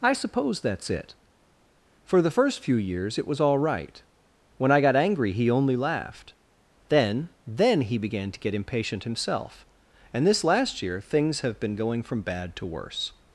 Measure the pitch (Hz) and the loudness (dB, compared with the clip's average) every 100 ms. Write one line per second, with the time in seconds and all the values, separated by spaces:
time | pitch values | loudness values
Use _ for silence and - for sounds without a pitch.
0 | 240 269 240 240 277 196 120 95 - 85 | 2 0 -2 -2 -2 -2 -2 -4 -4 -4
1 | - - _ _ _ _ _ _ _ _ | -6 -20 _ _ _ _ _ _ _ _
2 | - 185 165 233 277 - - 120 95 90 | 2 4 4 4 2 0 0 0 0 -2
3 | 98 - - 143 147 139 151 107 73 - | -2 -4 -4 0 2 2 0 -2 -8 -16
4 | _ _ _ _ _ _ 131 143 139 131 | _ _ _ _ _ _ 4 6 6 4
5 | 180 185 110 98 117 123 139 127 143 143 | 2 2 0 2 2 4 2 0 -2 -4
6 | - - - _ _ _ _ _ _ 151 | -8 -16 -20 _ _ _ _ _ _ 4
7 | 107 113 170 _ - 113 226 196 107 117 | 4 0 -4 _ -12 0 2 4 0 -2
8 | 104 104 98 - 107 101 98 123 110 101 | -2 -4 -6 -4 -4 -4 -4 -4 -4 -6
9 | 117 117 - 147 110 - - _ _ _ | -6 -6 -4 -4 -6 -16 -20 _ _ _
10 | - 117 170 208 233 202 269 - 95 92 | -8 0 2 2 2 2 0 -4 -6 -6
11 | - 151 151 151 127 104 110 104 110 117 | -2 0 0 -2 -4 -4 -6 -2 -2 -2
12 | 113 120 98 90 90 - 95 78 - - | -4 -6 -4 -6 -8 -10 -10 -8 -10 -10
13 | - - _ | -10 -12 _